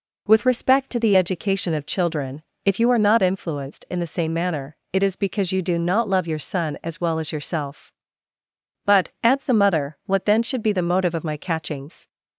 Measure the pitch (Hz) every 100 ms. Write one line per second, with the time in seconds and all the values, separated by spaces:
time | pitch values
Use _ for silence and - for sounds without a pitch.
0 | _ _ - 220 254 247 - 269 - 240
1 | 220 190 175 185 - 190 175 156 - -
2 | 175 160 135 143 _ _ - 196 240 240
3 | 208 220 185 185 175 147 139 - - 180
4 | 170 - 160 165 180 156 135 - _ 190
5 | 190 - 196 - 185 190 175 170 170 196
6 | 233 185 165 156 - 190 160 147 170 -
7 | 170 160 156 151 - 160 143 143 - _
8 | _ _ _ _ _ _ _ _ - 202
9 | - _ 233 269 - 220 202 175 143 -
10 | - 190 - 220 226 247 214 190 175 185
11 | 185 165 160 151 - 160 - 143 143 -
12 | - _ _